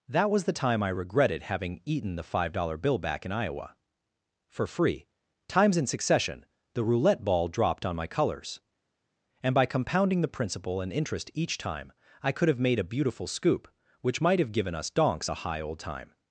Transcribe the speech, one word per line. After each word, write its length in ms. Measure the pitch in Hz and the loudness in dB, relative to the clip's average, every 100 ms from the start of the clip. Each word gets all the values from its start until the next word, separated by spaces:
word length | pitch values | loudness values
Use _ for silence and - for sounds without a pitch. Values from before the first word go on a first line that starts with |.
| - | 0
That 220 | 139 208 | 0 2
was 140 | 208 | 2
the 100 | 175 | 0
time 300 | 165 131 113 | 0 2 2
I 60 | 101 | 2
regretted 540 | 92 90 107 123 80 | -2 0 4 4 2
having 380 | - 95 87 90 | -4 -4 -4 -6
eaten 300 | - 151 104 | -4 -4 -2
the 80 | 85 | -6
five 280 | 82 - 85 | -2 -2 0
dollar 260 | 95 85 80 | 0 -2 -2
bill 200 | 139 117 | 0 0
back 280 | 80 73 | -2 -4
in 60 | 92 | -4
Iowa, 440 | 107 98 71 - _ _ _ _ _ _ _ _ | -4 -4 -6 -10 _ _ _ _ _ _ _ _
for 180 | - | -4
free 400 | 104 - 156 69 - _ _ _ - | -4 0 0 0 -10 _ _ _ 0
times 300 | 180 208 170 | 4 4 4
in 80 | |
succession 600 | 131 120 - 151 - 65 _ _ _ | 0 -4 2 2 2 -8 _ _ _
the 100 | 123 | -2
roulette 400 | 110 117 165 196 | 2 4 4 2
ball 240 | 101 87 87 | 2 2 2
dropped 380 | 98 98 80 | 2 0 0
on 120 | 95 82 | -4 -4
my 100 | 82 | -4
colors, 540 | - 135 76 - - _ _ _ _ _ _ _ _ | 0 0 -2 -10 -16 _ _ _ _ _ _ _ _
and 100 | 131 | 0
by 140 | 131 131 | 2 2
compounding 540 | 135 123 180 196 185 | 0 0 0 2 2
the 140 | 156 | 0
principal 460 | - 110 98 92 92 | -2 -6 -4 -4 -4
and 100 | 92 | -2
interest 380 | 85 87 92 - | -4 -4 -4 -6
each 240 | 151 165 - | -6 -4 -4
time 340 | 98 76 67 _ _ - | -6 -6 -10 _ _ -6
I 80 | 139 | -4
could 180 | - 160 | 2 2
have 100 | 123 | 4
made 200 | 127 117 | 2 2
a 140 | 87 | 0
beautiful 340 | 117 135 - 90 | 0 -2 -2 -8
scoop 400 | - 175 110 - _ _ _ | 0 2 2 -2 _ _ _
which 200 | 127 - | -4 0
might 180 | 165 185 | 2 2
have 120 | 131 | 2
given 220 | 107 95 | 0 -2
us 160 | 80 - | -4 -2
donks 400 | - 151 78 - | 2 2 2 -6
a 160 | 78 | -6
high 160 | 87 78 | -4 -4
old 200 | 78 80 | -6 -8
time. 340 | - 69 57 _ _ | -8 -10 -14 _ _